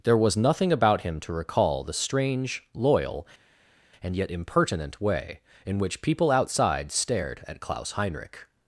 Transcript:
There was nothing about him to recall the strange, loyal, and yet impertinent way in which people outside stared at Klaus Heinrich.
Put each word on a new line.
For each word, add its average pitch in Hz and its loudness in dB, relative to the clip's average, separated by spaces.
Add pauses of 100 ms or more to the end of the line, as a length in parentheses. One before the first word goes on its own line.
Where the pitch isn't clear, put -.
There 117 6
was 110 4
nothing 151 4
about 107 6
him 80 -4
to - -8
recall 82 0
the - -8
strange, 131 -2 (100)
loyal, 107 2 (760)
and 90 -4
yet 95 -2
impertinent 87 -2
way 98 -2 (240)
in 98 -2
which 95 -4
people 156 0
outside 95 0
stared 82 -4
at - -12
Klaus - -8
Heinrich. - -6 (200)